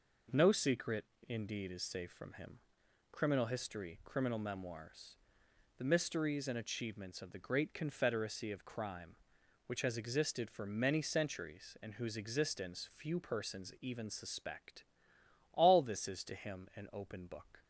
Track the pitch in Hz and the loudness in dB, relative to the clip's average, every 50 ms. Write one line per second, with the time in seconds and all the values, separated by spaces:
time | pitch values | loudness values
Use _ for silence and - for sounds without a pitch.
0 | _ _ _ _ _ - - 135 165 190 220 - - 143 127 - - - 113 107 | _ _ _ _ _ 2 6 8 10 10 8 8 4 4 4 4 2 -2 -2 -2
1 | - _ _ _ - - 120 113 107 98 107 101 98 90 90 87 - - - 92 | -2 _ _ _ -8 -4 -2 -2 -2 -2 -2 -2 -2 -4 -4 -6 -6 -4 -4 -4
2 | 87 87 - - 101 95 92 - 92 - - - _ _ _ _ _ _ _ _ | -4 -6 -8 -12 -14 -12 -10 -12 -12 -12 -12 -18 _ _ _ _ _ _ _ _
3 | _ _ - - 160 147 143 135 120 110 127 123 - - - 107 98 85 85 - | _ _ -2 0 2 4 4 4 4 2 0 -2 -4 -6 -6 -6 -6 -6 -8 -12
4 | - - - 139 131 123 120 110 107 104 98 95 92 90 85 80 80 87 - - | -16 -4 0 0 2 2 2 0 0 -2 -2 -2 -4 -6 -8 -8 -10 -14 -16 -18
5 | - - - _ _ _ _ _ _ _ _ _ _ _ _ _ 131 135 160 170 | -18 -20 -20 _ _ _ _ _ _ _ _ _ _ _ _ _ 2 4 4 4
6 | - - - 165 156 151 147 143 135 139 120 117 107 - - - 123 113 104 101 | 4 2 0 0 0 2 0 0 -2 -2 -2 -2 -4 -4 -4 -4 -4 -4 -4 -6
7 | 98 92 90 - 95 90 85 95 - - 123 139 151 - _ - 160 147 - - | -10 -10 -8 -10 -12 -10 -10 -12 -2 2 2 2 2 2 _ -4 -4 -4 0 2
8 | 135 120 117 110 110 107 - - 120 107 104 95 - - - - 110 101 92 87 | 2 4 4 2 0 -2 -4 -4 -4 -4 -4 -6 -8 -8 -4 -4 -4 -4 -4 -8
9 | 85 82 - - - _ _ _ _ _ _ _ _ - 127 - - 127 113 117 | -10 -14 -18 -20 -20 _ _ _ _ _ _ _ _ -6 -4 0 0 0 0 -2
10 | 110 120 120 147 156 - - 131 117 - - - 107 101 104 110 123 135 151 160 | -4 0 0 0 0 0 0 -2 -4 -4 -4 -8 -6 -4 0 2 2 4 2 2
11 | 147 - - 160 156 147 - - 87 78 73 90 - - - - - 110 101 113 | 0 2 2 2 2 2 -2 -8 -8 -10 -12 -16 -18 -18 -16 -12 -12 -12 -6 -4
12 | 120 113 107 113 101 113 113 143 151 143 - - 95 90 87 - - - - - | -4 -4 -2 -4 -6 -2 2 2 2 2 0 -4 -4 -6 -6 -10 -12 -12 -14 -10
13 | - 151 170 175 - - 123 107 98 - - 95 92 - - - - 127 120 120 | -4 -2 -2 -2 -2 -2 -4 -2 -2 -4 -8 -8 -10 -10 -12 -8 -6 -6 -4 -4
14 | 110 104 - - - - - - _ 85 76 76 _ - _ - - _ _ _ | -6 -6 -8 -8 -8 -8 -10 -8 _ -8 -10 -10 _ -18 _ -20 -20 _ _ _
15 | _ _ - - _ _ - _ _ _ - 143 165 180 190 175 139 120 101 - | _ _ -20 -20 _ _ -20 _ _ _ 4 8 10 10 10 10 8 4 -2 -2
16 | - - 95 - - - 101 - - 107 98 92 92 92 - 107 98 - - 101 | -2 -4 -6 -6 -6 -8 -8 -8 -6 -8 -8 -8 -10 -12 -12 -12 -12 -8 -8 -8
17 | 98 - - 95 90 85 76 73 - _ - - _ | -8 -8 -8 -10 -8 -10 -12 -12 -14 _ -20 -20 _